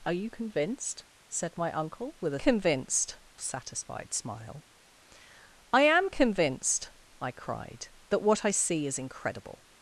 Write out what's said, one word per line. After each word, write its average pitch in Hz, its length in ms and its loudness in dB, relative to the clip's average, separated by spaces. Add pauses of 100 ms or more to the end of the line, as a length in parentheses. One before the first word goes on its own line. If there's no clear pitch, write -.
"Are 165 80 0
you 196 160 -2
convinced?" 214 720 -4 (260)
said - 280 -6
my 170 140 0
uncle, 160 480 -6
with 156 140 0
a 180 60 -2
convinced 185 800 2 (240)
satisfied - 720 -10
smile. 113 520 -10 (1080)
"I 254 100 8
am 339 280 6
convinced," 180 800 2 (300)
I 127 120 -6
cried, - 560 -10 (220)
"that - 120 2
what 208 220 4
I 214 60 2
see 165 360 0
is 139 120 -2
incredible." - 680 -8 (180)